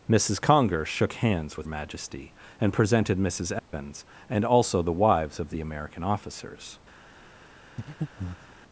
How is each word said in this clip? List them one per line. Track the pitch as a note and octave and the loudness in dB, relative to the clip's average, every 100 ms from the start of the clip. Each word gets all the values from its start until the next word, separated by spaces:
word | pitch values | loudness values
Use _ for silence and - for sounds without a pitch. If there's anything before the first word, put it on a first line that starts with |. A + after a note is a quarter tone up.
| - | 4
Missus | A2 - G2+ | 4 4 0
Conger | - D3+ A2+ E2+ | 6 6 6 0
shook | D#2 - G#2+ | -4 0 -2
hands | - A#2 F2+ D2+ - | 2 0 0 -2 -8
with | D2+ | -8
Majesty | D#2 D2+ - - C#2 C2+ - - - | -8 -8 -10 -12 -14 -16 -20 -20 -2
and | G#2+ | 0
presented | - G#2+ A2+ G#2 F#2 | 2 4 4 2 0
Missus | F#2+ - F2+ | 0 -2 -6
Evans | G2+ - D#2 C#2+ - - - - | -6 -6 -10 -10 -14 -20 -20 -4
and | A2 | -2
also | A2+ B2 A#2 F#2 | 4 4 4 0
the | E2+ | 0
wives | E2+ G#2+ F2 D#2 - | 2 4 4 0 -6
of | D#2+ | -8
the | E2+ | -6
American | D#2 D2+ D2+ - | -6 -8 -10 -6
officers. | F2+ G#2 - - - - - - - - - - - - - - - - B2+ D3+ D3+ - F#2 F2+ - - - | -2 -2 -4 -14 -16 -16 -18 -20 -20 -20 -20 -20 -20 -20 -20 -20 -16 -14 -14 -10 -10 -8 -12 -12 -20 -20 -20